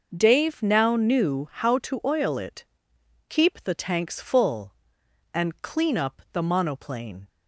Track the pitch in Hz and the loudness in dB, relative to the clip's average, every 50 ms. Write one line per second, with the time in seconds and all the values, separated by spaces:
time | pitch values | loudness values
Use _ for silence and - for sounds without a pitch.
0 | _ _ - 170 214 220 247 285 311 320 - - 220 202 208 214 220 233 233 233 | _ _ 0 4 6 6 6 6 4 0 -2 -2 0 2 4 4 4 2 2 2
1 | 220 220 262 269 208 147 139 135 147 - - - - 233 247 262 - - 269 247 | 2 2 2 2 2 2 0 -2 -6 -8 -8 -2 0 0 0 0 -2 -6 -8 -4
2 | - 269 302 320 262 165 139 117 95 - _ - - _ _ _ _ _ _ _ | -2 -2 -2 0 0 -2 -2 -2 -6 -8 _ -16 -20 _ _ _ _ _ _ _
3 | _ _ _ _ _ _ - - 311 349 _ - _ - 175 - - - 180 170 | _ _ _ _ _ _ 0 2 2 2 _ -2 _ -6 -6 -4 -4 -2 -2 -2
4 | 170 - - - - - - 254 220 156 123 107 101 101 _ _ _ _ _ _ | -2 -6 -10 -14 -6 2 2 2 4 2 0 -4 -10 -14 _ _ _ _ _ _
5 | _ _ _ _ _ _ - 170 170 170 160 _ - - - 320 330 330 262 175 | _ _ _ _ _ _ -4 -4 -2 -2 -4 _ -14 -6 -2 0 0 0 0 -2
6 | 139 131 _ - _ _ - 175 170 170 175 185 180 156 139 - - - 135 117 | -2 -4 _ -10 _ _ -6 -4 -2 0 0 0 0 -2 -4 -6 -8 -10 -8 -8
7 | 120 113 87 95 98 _ _ _ _ | -8 -10 -12 -14 -16 _ _ _ _